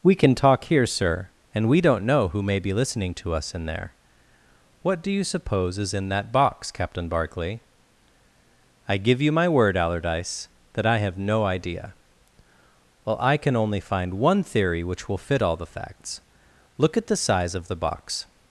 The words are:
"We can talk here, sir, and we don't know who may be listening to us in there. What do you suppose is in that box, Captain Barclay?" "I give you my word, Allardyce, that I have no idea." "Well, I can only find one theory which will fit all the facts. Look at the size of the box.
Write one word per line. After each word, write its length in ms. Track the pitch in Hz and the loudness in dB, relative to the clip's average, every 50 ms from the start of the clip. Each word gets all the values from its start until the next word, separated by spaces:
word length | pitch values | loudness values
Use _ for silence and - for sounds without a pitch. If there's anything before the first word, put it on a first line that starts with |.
| - | 6
"We 120 | 180 196 | 6 6
can 180 | - - 135 123 | 8 6 4 4
talk 300 | - - 135 131 - - | 6 6 4 4 4 2
here, 240 | - 170 143 120 | 0 2 2 2
sir, 420 | - - - 98 87 82 90 95 - _ _ _ _ - | 0 0 0 0 0 0 0 -6 -14 _ _ _ _ -2
and 160 | 107 110 110 | 0 2 4
we 100 | 139 180 | 4 4
don't 280 | 180 165 123 98 98 | 4 4 2 2 0
know 220 | 117 143 143 107 85 | 0 2 2 2 0
who 120 | 73 104 | -2 -2
may 160 | 98 101 98 | 0 0 0
be 160 | 98 90 98 95 | 0 0 -2 0
listening 400 | 107 135 - - 110 98 90 85 | 0 -2 -2 -2 -4 -4 -4 -6
to 180 | - - - 82 | -6 -4 -4 -4
us 200 | 78 - - - | -2 -4 -6 -8
in 140 | 85 82 | -8 -6
there. 260 | 80 80 87 - - _ _ _ _ _ _ _ _ _ _ _ _ _ _ _ _ _ _ | -6 -6 -8 -10 -12 _ _ _ _ _ _ _ _ _ _ _ _ _ _ _ _ _ _
What 220 | - 175 190 165 170 | -2 -2 -2 -2 -2
do 80 | 196 | -4
you 120 | 196 202 185 | -2 -2 -2
suppose 540 | - - 170 _ - - 98 92 90 90 | -2 -4 -6 _ -2 0 0 0 0 -2
is 160 | 101 104 92 101 | -4 -4 -4 -4
in 160 | 98 95 95 | -4 -2 -2
that 220 | 98 101 101 113 | -2 -2 -4 0
box, 400 | 120 131 139 123 - - - - | 2 2 2 2 0 -4 -14 -14
Captain 360 | - - 92 - - 90 85 | -6 -6 -6 -4 -4 -8 -6
Barclay?" 520 | 82 85 82 80 78 - 90 82 90 107 113 _ _ _ _ _ _ _ _ _ _ _ _ _ _ _ _ _ _ _ _ _ _ _ _ _ - | -2 -2 -2 -2 -2 -4 -6 -6 -6 -6 -8 _ _ _ _ _ _ _ _ _ _ _ _ _ _ _ _ _ _ _ _ _ _ _ _ _ -4
"I 80 | 101 | -4
give 240 | 101 98 117 127 123 | 0 2 2 2 4
you 100 | 147 151 | 2 2
my 160 | 156 165 170 | 2 2 2
word, 300 | 180 160 135 113 101 90 | 4 4 4 4 4 4
Allardyce, 720 | 92 85 82 87 85 82 85 80 82 92 - - - - - _ _ _ _ - | 2 0 0 0 -2 -2 -2 -2 -2 -4 -6 -10 -12 -12 -16 _ _ _ _ -6
that 140 | 117 104 | -2 0
I 100 | 110 117 | 0 0
have 220 | 107 104 98 87 95 | 0 -2 -4 -4 -4
no 260 | 98 101 107 110 107 | -2 -2 0 0 0
idea." 480 | 95 92 92 - 90 85 - - 92 - _ _ _ _ _ _ _ _ - _ _ _ _ _ _ _ _ _ _ _ _ _ | 0 -2 -4 -6 -8 -8 -8 -12 -14 -18 _ _ _ _ _ _ _ _ -20 _ _ _ _ _ _ _ _ _ _ _ _ _
"Well, 120 | 110 110 - | -4 -4 0
I 180 | 120 131 147 | 2 0 0
can 180 | 147 - 147 127 | 2 2 0 2
only 240 | 113 110 107 104 95 | 2 2 2 0 -4
find 360 | - - 101 92 90 92 92 | -2 -2 -2 -2 -2 -4 -2
one 280 | 98 123 160 190 202 180 | 0 2 2 2 2 -2
theory 400 | - - 113 98 90 85 85 85 | 0 0 2 2 2 0 -2 -2
which 240 | 87 87 - - | -4 -6 -6 -6
will 120 | - 98 92 | -6 -6 -6
fit 240 | - - 143 131 110 | -2 -2 0 2 2
all 120 | 87 82 | 0 0
the 120 | 85 85 | -2 -6
facts. 540 | - - - - - 95 _ - - - - _ _ _ _ _ _ _ _ _ _ _ - | -12 -12 -14 -14 -14 -16 _ -14 -14 -14 -14 _ _ _ _ _ _ _ _ _ _ _ 0
Look 180 | 139 160 - | 0 2 2
at 80 | 233 220 | -2 0
the 120 | - 214 | 0 -2
size 360 | - - - 104 92 90 87 87 | -2 2 2 2 2 0 -2 -4
of 140 | 92 82 | -6 -6
the 100 | - 95 | -6 -6
box. 480 | 82 85 80 80 - _ - - - - _ _ _ _ _ | -4 -2 -4 -4 -6 _ -10 -10 -10 -10 _ _ _ _ _